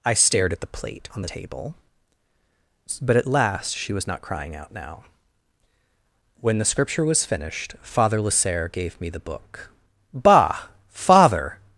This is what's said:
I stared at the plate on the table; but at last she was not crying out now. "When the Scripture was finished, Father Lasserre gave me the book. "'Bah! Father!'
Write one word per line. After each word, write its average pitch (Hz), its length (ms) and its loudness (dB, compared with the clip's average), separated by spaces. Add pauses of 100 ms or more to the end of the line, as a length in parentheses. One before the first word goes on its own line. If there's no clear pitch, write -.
I 117 80 2
stared 92 400 2
at - 80 -8
the - 60 -10
plate - 480 -12
on 101 80 -6
the 90 80 -8
table; - 520 -12 (1200)
but 123 160 0
at 123 100 2
last 123 500 -2
she - 160 -8
was 98 160 -4
not 92 140 -8
crying 78 340 -8
out 73 160 -16
now. 82 320 -14 (1400)
"When 113 180 2
the 107 60 0
Scripture 139 400 0
was 156 220 0
finished, - 560 -8
Father 110 380 0
Lasserre 90 480 0
gave 87 320 -8
me 85 100 -6
the 85 100 -10
book. - 500 -14 (420)
"'Bah! 147 560 4 (220)
Father!' 151 720 4 (180)